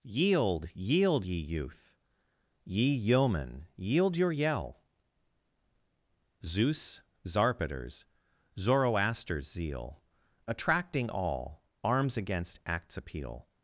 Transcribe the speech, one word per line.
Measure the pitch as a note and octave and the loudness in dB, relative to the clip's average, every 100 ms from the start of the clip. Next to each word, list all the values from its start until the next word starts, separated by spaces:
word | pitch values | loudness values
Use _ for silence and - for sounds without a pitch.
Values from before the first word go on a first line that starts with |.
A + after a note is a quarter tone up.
Yield, | - A2 F#3+ F3+ G#2+ E2 D#2 | -4 0 4 4 4 0 -4
yield, | - F#2+ E3+ G3 D3 | -6 2 4 4 2
ye | F#2 F2 | 0 -4
youth! | D2+ D#2+ C2 - _ _ _ _ _ _ _ _ | -2 -4 -4 -10 _ _ _ _ _ _ _ _
ye | - F#2+ C3 | -4 0 2
yeomen, | C3+ G#2 B2+ C3+ E2+ B1+ B1 D#2 | 2 4 4 4 2 -2 -10 -14
yield | - F#2 D3 F#3+ | -8 0 2 2
your | E3+ F3+ | 2 0
yell! | D3+ D3+ C3+ B1+ - _ _ _ _ _ _ _ _ _ _ _ _ _ _ _ _ E2 | 0 0 -2 -6 -12 _ _ _ _ _ _ _ _ _ _ _ _ _ _ _ _ -4
Zeus', | F2+ B2+ D3+ - - _ _ F#2 | 2 2 0 -6 -10 _ _ -2
Zarpater's, | G#2 A#2+ - D2+ C#2 A#1+ - - _ _ _ _ - | 2 2 2 -2 -4 -8 -10 -14 _ _ _ _ -2
Zoroaster's | G2+ C3+ B2+ G#2+ G#2 A#2 - D#2 C#2+ | 2 4 4 4 2 -2 -4 -4 -4
zeal, | - D#2+ C2 A#1+ C#2+ _ _ _ _ - | -6 -4 -6 -8 -14 _ _ _ _ -8
Attracting | A#2 - E3 F#3 C#3+ A#2+ | -4 0 0 0 -4 -2
all, | - F2 C2+ B1+ D2+ _ _ | -2 -2 -2 -6 -12 _ _
arms | G#2+ B2+ C#3 A#2 | 0 2 2 0
against | G2 F2+ F2 - - | -2 -2 -2 -8 -6
acts | E2+ - - | -6 -6 -12
appeal! | - E2 C2 A#1 - _ | -8 -8 -8 -10 -16 _